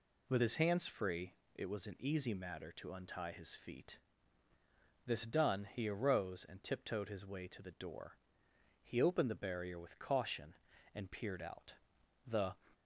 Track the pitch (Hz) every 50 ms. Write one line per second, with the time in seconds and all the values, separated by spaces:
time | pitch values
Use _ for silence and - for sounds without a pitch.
0 | _ _ _ _ _ _ 131 120 120 110 - - 156 170 175 175 - - - -
1 | 110 98 87 85 90 90 - _ _ _ _ - - 90 101 98 - 110 - -
2 | - 139 156 151 131 127 104 92 92 90 87 80 82 80 - - - 76 92 92
3 | 92 - - 92 87 85 85 85 82 - - - - - 76 67 - - - -
4 | _ _ _ _ _ _ _ _ _ _ _ _ _ _ _ _ _ _ _ _
5 | _ 120 120 107 110 117 123 156 156 123 98 98 101 - - - 113 107 101 98
6 | 120 143 131 110 95 92 92 - - - 92 98 - - 139 - _ - 117 107
7 | 101 98 101 90 95 98 98 92 92 90 - - 95 92 85 _ 92 87 76 -
8 | - 82 - _ _ _ _ _ _ _ _ _ _ _ _ _ _ - - 120
9 | 135 175 180 - 147 117 107 - 107 95 90 90 87 90 90 85 85 - - _
10 | - - 139 131 120 - - - 73 78 85 - _ _ - - - - _ 107
11 | 98 95 - - 120 104 95 90 85 - - - _ - - - _ _ _ _
12 | _ _ _ _ _ 120 113 107 98 95 98 _ _ - - _ _